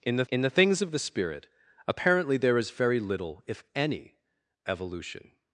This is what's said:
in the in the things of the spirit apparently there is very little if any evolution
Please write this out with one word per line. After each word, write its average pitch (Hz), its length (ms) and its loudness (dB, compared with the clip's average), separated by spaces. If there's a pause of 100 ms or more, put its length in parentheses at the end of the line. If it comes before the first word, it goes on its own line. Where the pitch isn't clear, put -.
in 120 120 -2
the 127 140 2
in 127 120 0
the 135 100 2
things 190 320 4
of 180 100 -4
the 151 80 -4
spirit 82 480 -6 (400)
apparently 180 500 2
there 123 200 4
is 113 140 0
very 123 280 0
little 92 460 -4
if - 180 -8 (120)
any 135 420 -4 (500)
evolution 87 640 -8 (220)